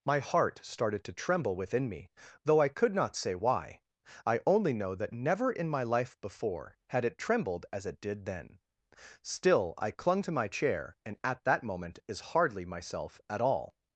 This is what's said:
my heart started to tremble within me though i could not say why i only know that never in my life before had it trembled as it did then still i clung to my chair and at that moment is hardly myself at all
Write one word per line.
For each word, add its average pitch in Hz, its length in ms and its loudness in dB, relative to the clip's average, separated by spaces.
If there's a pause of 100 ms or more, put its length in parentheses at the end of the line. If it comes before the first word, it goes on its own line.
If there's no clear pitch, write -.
my 143 140 2
heart 135 460 2
started 107 400 -2
to 95 100 -10
tremble 135 420 0
within 117 320 0
me 90 220 -10 (340)
though 156 160 6
i 143 100 4
could 214 260 2
not 143 200 0
say 98 200 -2
why 104 460 0 (440)
i 113 220 4
only 185 260 4
know 98 220 -2
that 101 180 -4
never 180 380 0
in 165 180 -2
my 143 140 -2
life 120 380 0
before 92 540 -6 (140)
had 123 160 0
it 113 140 -2
trembled 120 520 0
as 98 140 -8
it 82 160 -6
did 104 240 -6
then 90 320 -8 (640)
still 123 560 2
i 107 140 -2
clung 185 320 0
to 175 80 -4
my 127 160 0
chair 87 580 -2
and 104 180 -10
at 127 200 -4
that 147 200 2
moment 87 440 -8
is 104 120 -8
hardly 120 460 0
myself 87 640 -8
at 104 120 -2
all 117 340 0 (200)